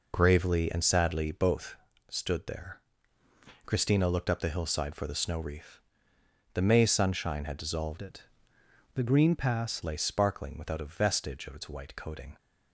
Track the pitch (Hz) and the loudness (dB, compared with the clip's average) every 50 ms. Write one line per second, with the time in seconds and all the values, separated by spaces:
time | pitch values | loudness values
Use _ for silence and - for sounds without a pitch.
0 | _ _ - - 87 90 92 90 90 90 87 85 82 80 - - - - - 90 | _ _ 2 4 6 8 8 6 4 2 2 2 0 0 -2 0 0 2 4 4
1 | 85 82 82 80 80 78 - _ 92 92 78 - - - - - _ _ _ _ | 2 2 0 -2 -2 -4 0 _ 2 2 2 0 -4 -14 -16 -20 _ _ _ _
2 | _ _ - - - - 90 80 - - - - 78 87 - - _ _ _ _ | _ _ -10 -8 -4 -4 -4 -4 -4 -8 -10 -10 -12 -14 -16 -18 _ _ _ _
3 | _ _ _ _ _ _ _ _ - - - _ _ - 107 95 - - 104 98 | _ _ _ _ _ _ _ _ -20 -20 -20 _ _ -4 -2 -2 2 2 2 4
4 | 92 87 87 87 - - 87 - - 85 78 90 82 - - - 73 73 76 - | 4 2 2 0 0 0 -2 0 0 -2 -2 -2 -4 -2 -2 -2 -2 -4 -4 -6
5 | 82 76 73 - - - 85 80 80 76 73 76 - - - - _ _ _ _ | -8 -6 -4 -6 -4 -4 -4 -4 -4 -6 -10 -10 -16 -20 -20 -20 _ _ _ _
6 | _ _ _ _ _ _ _ _ _ _ _ 92 92 101 113 117 117 107 - - | _ _ _ _ _ _ _ _ _ _ _ 2 4 6 8 6 6 6 4 2
7 | 98 92 92 - - 85 76 76 73 73 69 69 76 78 82 80 80 78 76 - | 2 2 0 -2 -4 -4 -4 -4 -4 -6 -6 -6 -6 -6 -4 -4 -4 -4 -6 -8
8 | 98 95 - - - _ _ _ _ _ _ _ _ _ _ _ _ _ _ 135 | -12 -14 -14 -18 -20 _ _ _ _ _ _ _ _ _ _ _ _ _ _ -4
9 | 123 113 135 143 156 165 170 - - 131 117 113 117 113 - - - 82 78 73 | 0 4 4 6 6 4 4 2 0 -2 0 -2 -2 -4 -6 -6 -6 -6 -4 -4
10 | - - - - 101 101 - - - 69 69 73 80 - 82 78 76 73 - - | -4 -4 2 2 2 2 2 -2 -10 -10 -8 -10 -6 -6 -4 -4 -6 -10 -2 0
11 | 104 101 - - - 76 65 67 - 76 69 71 - - 73 69 69 - - - | 0 0 0 -2 -4 -6 -8 -8 -10 -12 -12 -14 -12 -12 -10 -12 -12 -12 -14 -10
12 | - 80 78 69 65 67 71 _ _ _ _ _ _ _ | -10 -10 -10 -10 -12 -14 -16 _ _ _ _ _ _ _